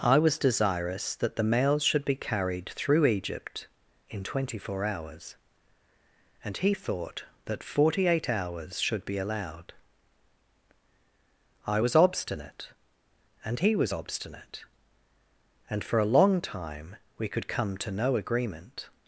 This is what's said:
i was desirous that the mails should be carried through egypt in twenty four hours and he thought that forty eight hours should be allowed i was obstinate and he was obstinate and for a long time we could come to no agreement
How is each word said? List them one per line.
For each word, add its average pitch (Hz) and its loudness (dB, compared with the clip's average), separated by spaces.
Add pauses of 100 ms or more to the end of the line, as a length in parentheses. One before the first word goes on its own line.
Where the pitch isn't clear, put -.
i 123 6
was 156 4
desirous 92 0
that - -2
the 110 0
mails 135 2
should 143 2
be 139 2
carried 92 -2
through 151 2
egypt - -2 (420)
in 98 -8
twenty 135 -4
four 98 -2
hours 82 -6 (1080)
and 107 -4
he 202 2
thought - -6 (220)
that 107 -6
forty 160 2
eight 170 0
hours 90 -4
should - -2
be 98 -2
allowed 95 -4 (1900)
i 107 0
was 113 2
obstinate - 2 (680)
and 117 -4
he 214 4
was 120 2
obstinate - -10 (1040)
and 104 -2
for 113 2
a 107 2
long 185 6
time 80 -8 (200)
we 113 -4
could - -4
come 101 -2
to - -6
no 120 0
agreement 107 -4 (200)